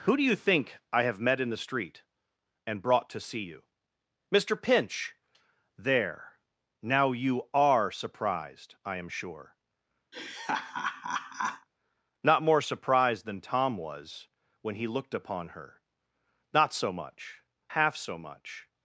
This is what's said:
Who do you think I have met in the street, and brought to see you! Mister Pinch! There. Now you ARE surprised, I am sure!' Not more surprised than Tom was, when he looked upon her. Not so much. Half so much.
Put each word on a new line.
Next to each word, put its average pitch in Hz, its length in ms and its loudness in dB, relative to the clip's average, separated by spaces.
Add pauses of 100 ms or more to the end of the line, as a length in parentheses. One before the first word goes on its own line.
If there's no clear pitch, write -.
Who 247 120 6
do 285 60 2
you 254 120 4
think 165 420 2 (140)
I 120 120 4
have 113 160 0
met 127 200 2
in 123 120 -2
the 110 140 -6
street, 104 360 -6 (640)
and 107 160 -6
brought 120 300 4
to 117 80 -8
see 113 220 -8
you! 85 240 -12 (680)
Mister 202 240 2
Pinch! - 640 0 (600)
There. 104 580 0 (460)
Now 135 300 2
you 123 420 -2
ARE 135 380 6
surprised, - 840 -4 (100)
I 98 100 -4
am 87 140 -8
sure!' 80 480 -10 (2750)
Not 151 220 4
more 156 160 6
surprised 127 640 2
than 101 160 -8
Tom 127 360 0
was, 76 520 -12 (340)
when 107 140 -4
he 117 100 -4
looked 117 280 -6
upon 90 340 -6
her. 76 320 -18 (720)
Not 151 200 4
so 101 200 -2
much. - 500 -10 (300)
Half 156 220 2
so - 240 -8
much. - 480 -14 (180)